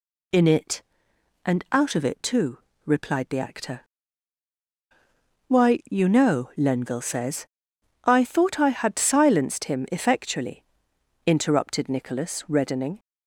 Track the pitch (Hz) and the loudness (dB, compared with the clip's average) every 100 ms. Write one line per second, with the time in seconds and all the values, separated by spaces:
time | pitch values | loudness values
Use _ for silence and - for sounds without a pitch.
0 | _ _ _ 185 165 156 - - _ _ | _ _ _ 4 4 4 0 -12 _ _
1 | _ _ _ _ - 180 - 269 294 170 | _ _ _ _ -4 -4 0 0 0 0
2 | 131 - - 247 143 - _ _ - 147 | -4 -6 -4 -2 -2 -6 _ _ -4 -4
3 | - 139 127 131 - - - 123 _ _ | -2 -6 -4 -6 -8 -12 -14 -14 _ _
4 | _ _ _ _ _ _ _ _ _ _ | _ _ _ _ _ _ _ _ _ _
5 | _ _ _ _ _ 254 240 240 - 196 | _ _ _ _ _ 4 6 2 -2 0
6 | 185 226 269 135 123 - 139 127 120 123 | 4 4 4 2 -4 -2 0 0 -4 -6
7 | - 127 123 151 - _ _ _ _ _ | -6 -6 -6 -8 -14 _ _ _ _ _
8 | - 247 247 - 370 - 285 247 214 - | 2 2 2 0 0 2 0 0 -4 -2
9 | - 269 302 175 135 - - 131 131 170 | 0 4 4 4 0 -6 -6 -6 -6 -4
10 | - 247 - - 123 - _ _ _ _ | -2 -2 -4 -8 -8 -12 _ _ _ _
11 | _ _ - 156 - 147 - - 139 131 | _ _ 0 0 2 0 0 -8 -4 -6
12 | - 123 170 - - 147 131 131 131 196 | -6 -8 -6 -10 -2 -2 -2 -4 -6 -8
13 | _ _ | _ _